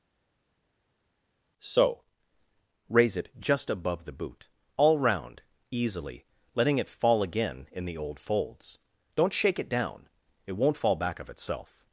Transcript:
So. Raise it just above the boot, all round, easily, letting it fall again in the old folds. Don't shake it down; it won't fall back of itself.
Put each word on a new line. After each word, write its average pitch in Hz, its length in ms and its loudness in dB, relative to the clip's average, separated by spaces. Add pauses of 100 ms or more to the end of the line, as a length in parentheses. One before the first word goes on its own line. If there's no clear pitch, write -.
(1600)
So. - 420 2 (880)
Raise 113 300 4
it - 120 -6 (100)
just 139 300 -2
above 87 360 -4
the 76 60 -10
boot, 71 360 -10 (300)
all 156 200 4
round, 95 440 -2 (300)
easily, 95 540 -4 (280)
letting 135 240 2
it 110 100 -2
fall 117 340 2
again 82 500 -4
in 90 140 -6
the 82 120 -6
old 76 220 -6
folds. - 580 -4 (380)
Don't 175 160 2
shake - 260 0
it - 120 -6
down; 120 380 -4 (380)
it 98 80 -6
won't 135 220 2
fall 104 200 2
back 87 240 -4
of 73 100 -12
itself. - 480 -8 (160)